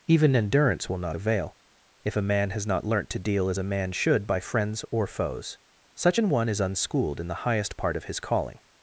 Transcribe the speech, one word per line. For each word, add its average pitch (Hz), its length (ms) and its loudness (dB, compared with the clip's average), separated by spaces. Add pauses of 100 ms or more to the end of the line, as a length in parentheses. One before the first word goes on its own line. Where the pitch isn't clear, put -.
Even 151 280 6
endurance 117 540 2
will 95 80 -2
not 85 200 -4
avail, 95 420 -2 (480)
if 104 120 -2
a 101 60 2
man 101 280 2
has 101 160 -4
not 95 180 0
learnt 104 260 0
to 107 80 -4
deal 98 300 2
as 92 100 0
a 95 80 -2
man 98 280 -2
should 113 340 0
by 95 140 0
friends 107 500 -2
or 110 160 0
foes: - 520 -6 (360)
such 175 260 2
an 220 120 2
one 117 180 2
is 104 120 -2
unschooled 95 600 -2
in 85 80 -6
the 85 180 -6
highest 110 300 0
part 85 200 -2
of 80 100 -6
his - 140 -8
calling. 80 380 -2 (240)